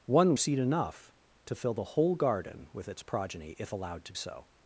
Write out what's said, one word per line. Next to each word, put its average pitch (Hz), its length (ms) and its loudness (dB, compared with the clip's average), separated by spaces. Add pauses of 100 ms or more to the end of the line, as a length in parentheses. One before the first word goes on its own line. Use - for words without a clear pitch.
One 156 320 6
seed 139 240 2
enough 131 560 -2 (320)
to - 80 -6
fill 117 220 -2
the 104 180 -4
whole 170 220 4
garden 95 580 0
with 98 140 -8
its 95 160 -10
progeny 92 560 -6
if 107 120 -6
allowed 87 340 -8
to 98 80 -14
so. - 340 -12 (200)